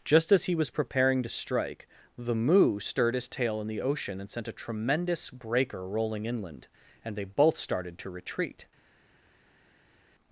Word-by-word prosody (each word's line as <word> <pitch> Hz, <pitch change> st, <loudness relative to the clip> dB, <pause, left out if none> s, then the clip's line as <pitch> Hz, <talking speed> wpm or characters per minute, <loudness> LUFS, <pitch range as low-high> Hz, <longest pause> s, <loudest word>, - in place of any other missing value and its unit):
Just 160 Hz, +3 st, +5 dB
as 195 Hz, -2 st, +7 dB
he 180 Hz, -, +1 dB
was 160 Hz, -2 st, +1 dB
preparing 130 Hz, -2 st, +2 dB
to 115 Hz, -, -7 dB
strike, -, -, -3 dB, 0.3 s
the 120 Hz, -1 st, -2 dB
moo 120 Hz, -, +5 dB
stirred 120 Hz, +3 st, +1 dB
his 125 Hz, -1 st, -1 dB
tail 115 Hz, -4 st, -1 dB
in 105 Hz, -, -6 dB
the 110 Hz, 0 st, -4 dB
ocean 130 Hz, -8 st, -2 dB
and 100 Hz, 0 st, -10 dB
sent 120 Hz, -2 st, -6 dB
a -, -, -6 dB
tremendous 145 Hz, +10 st, -1 dB
breaker 120 Hz, -5 st, -2 dB
rolling 110 Hz, +1 st, -2 dB
inland, 100 Hz, -, -6 dB, 0.4 s
and 110 Hz, -2 st, -6 dB
they 100 Hz, -1 st, -4 dB
both 145 Hz, +12 st, +4 dB
started 90 Hz, -2 st, -3 dB
to 95 Hz, -, -8 dB
retreat. 90 Hz, 0 st, -6 dB
120 Hz, 165 wpm, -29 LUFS, 105-135 Hz, 0.4 s, as